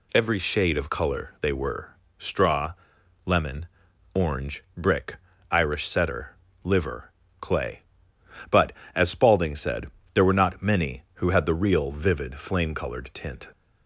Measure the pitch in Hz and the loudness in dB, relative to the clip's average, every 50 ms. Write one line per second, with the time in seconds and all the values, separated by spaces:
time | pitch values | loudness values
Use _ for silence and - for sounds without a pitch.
0 | _ _ - 117 113 113 113 92 - - - 110 95 85 76 71 69 - - - | _ _ 0 0 2 2 -2 0 0 0 2 2 2 2 0 -2 -4 -4 -4 -2
1 | 85 71 65 - - - - _ - 73 69 65 67 69 55 50 - - _ _ | -2 -2 -2 -4 -8 -12 -8 _ -4 -4 -2 -2 -4 -4 -6 -8 -12 -16 _ _
2 | _ _ _ _ - - - - 98 85 76 71 73 85 87 _ _ _ _ _ | _ _ _ _ -8 -6 2 2 2 2 2 0 -2 -6 -10 _ _ _ _ _
3 | _ _ _ _ _ 90 90 85 78 67 65 73 85 - _ _ _ _ _ _ | _ _ _ _ _ 0 0 0 0 -2 -6 -10 -12 -14 _ _ _ _ _ _
4 | _ _ _ 95 92 78 71 65 67 71 - - _ _ _ - 82 95 80 71 | _ _ _ 0 0 0 -2 -4 -6 -8 -10 -12 _ _ _ -2 0 2 2 0
5 | - - - - _ _ _ _ _ _ 85 85 82 73 76 73 - - - 95 | -2 -12 -18 -18 _ _ _ _ _ _ 2 2 2 2 0 -2 -4 -2 0 0
6 | 85 73 62 60 62 - - _ _ _ _ _ _ 90 98 92 80 67 58 58 | 0 0 -2 -8 -12 -14 -20 _ _ _ _ _ _ 0 2 2 2 -2 -10 -10
7 | - - _ _ _ _ _ _ - - 92 76 64 57 50 - _ _ _ _ | -16 -20 _ _ _ _ _ _ -4 -2 -2 -2 -2 -4 -8 -14 _ _ _ _
8 | _ _ _ _ _ - - - - - - 101 80 - - - - - - - | _ _ _ _ _ -20 -20 -20 -4 4 4 4 4 4 -4 -20 -20 -8 0 0
9 | 90 85 - - 131 120 107 87 87 78 73 - - 76 60 57 - - _ - | 2 2 4 4 6 6 6 6 2 -2 -2 -4 -2 -2 -4 -4 -8 -12 _ -20
10 | _ _ _ 101 95 92 95 98 95 90 95 - 92 101 107 92 82 69 64 64 | _ _ _ 4 4 6 6 4 2 2 0 -4 -2 0 0 0 0 -2 -6 -12
11 | - _ _ - - 87 92 92 76 82 82 82 101 104 90 80 71 69 69 76 | -18 _ _ -4 -2 2 2 2 2 2 0 0 2 2 2 2 0 -2 -6 -2
12 | 78 95 87 69 69 64 65 - - - 98 90 82 80 78 - - 65 62 64 | 0 0 0 0 -4 -10 -10 -12 -6 -2 -2 -2 -2 -2 -4 -6 -8 -8 -8 -10
13 | 64 - _ - - 78 67 - - - - _ _ _ _ _ _ | -12 -10 _ -10 -10 -10 -10 -12 -16 -20 -20 _ _ _ _ _ _